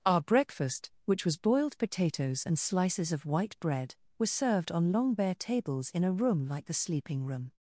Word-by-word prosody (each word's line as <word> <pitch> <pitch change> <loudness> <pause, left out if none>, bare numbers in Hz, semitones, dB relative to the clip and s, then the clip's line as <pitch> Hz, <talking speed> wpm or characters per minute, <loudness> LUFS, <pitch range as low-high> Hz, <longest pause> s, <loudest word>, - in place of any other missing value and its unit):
Our 185 -2 +6
breakfast, 155 - +1 0.2
which 195 -2 +1
was 165 -4 +2
boiled 265 - +2
potatoes 150 - -1
and 165 -4 0
slices 180 +1 +1
of 155 -3 -2
white 160 +8 -1
bread, 135 -6 -2 0.2
was 225 -3 +1
served 215 - +1
on 170 +1 +2
long 245 +5 +3
bare 195 -4 0
tables 150 - -3
in 175 0 0
a 185 - +3
room 185 - +1
like 145 0 -6
the 165 - -7
sleeping 150 -4 -2
room. 130 -1 -6
175 Hz, 185 wpm, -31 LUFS, 145-205 Hz, 0.2 s, Our